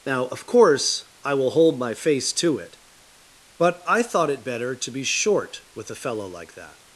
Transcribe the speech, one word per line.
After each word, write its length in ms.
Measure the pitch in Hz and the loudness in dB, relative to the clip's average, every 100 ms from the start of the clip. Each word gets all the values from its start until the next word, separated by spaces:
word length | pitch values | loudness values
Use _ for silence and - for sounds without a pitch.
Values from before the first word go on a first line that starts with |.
Now, 220 | - 131 127 | -2 -2 -2
of 180 | - | -6
course, 600 | - 240 202 139 - - - - | 2 6 8 6 0 -4 -10 -10
I 100 | 139 | -4
will 180 | 139 131 | 0 2
hold 280 | 147 165 135 | 4 4 2
my 140 | 123 | -6
face 400 | 107 165 139 - | -2 0 0 0
to 240 | - 170 120 | 0 0 -2
it; 200 | 82 - - - - - _ - - - | -6 -20 -20 -20 -20 -20 _ -20 -20 0
but 260 | 170 175 165 | 0 0 0
I 140 | 202 | 0
thought 280 | 233 196 151 | 2 0 0
it 140 | 131 | -2
better 320 | 110 120 123 | -6 -6 -6
to 160 | 127 - | -6 -8
be 120 | 131 | -6
short 600 | 127 - 214 180 90 - - | -4 -2 0 0 -2 -14 -16
with 160 | 117 107 | -16 -12
a 40 | |
fellow 320 | 110 135 110 98 | -10 -6 -6 -8
like 280 | 87 85 | -12 -16
that." 280 | - 80 76 - | -18 -20 -20 -20